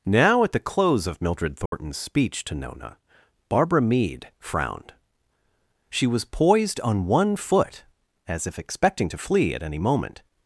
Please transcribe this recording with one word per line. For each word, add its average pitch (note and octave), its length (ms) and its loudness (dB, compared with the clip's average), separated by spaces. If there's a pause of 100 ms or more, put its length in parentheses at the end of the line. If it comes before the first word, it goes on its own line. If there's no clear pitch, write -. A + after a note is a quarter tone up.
Now F3 380 4
at G#3 80 -2
the - 80 -2
close D#3 460 0
of E2+ 160 -6
Mildred E2+ 360 -2
Thornton's - 400 -8
speech - 480 -4
to - 80 -8
Nona, B1 420 -10 (540)
Barbara D#3+ 320 2
Meade A2 460 0 (120)
frowned. A1+ 540 -4 (960)
She - 180 0
was A#2 160 0
poised G3+ 580 2
on G2+ 260 0
one F#3+ 280 2
foot - 480 0 (420)
as E2 220 -6
if F2+ 120 -8
expecting G#2 500 0
to D#2 100 -8
flee B2 380 0
at C2+ 80 -8
any D2+ 160 -6
moment. G2 420 -2 (240)